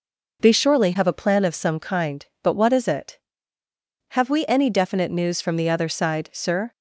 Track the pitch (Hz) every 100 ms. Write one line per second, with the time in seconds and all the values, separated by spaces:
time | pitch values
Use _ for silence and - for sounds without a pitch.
0 | _ _ _ _ 226 226 285 294 190 180
1 | 185 - 208 202 185 - 170 160 - 185
2 | 160 143 - _ 180 175 226 262 226 147
3 | - - _ _ _ _ _ _ _ _
4 | _ 254 254 302 - 262 269 196 185 190
5 | 175 175 175 175 - 165 165 165 165 -
6 | 165 156 156 - - 175 233 _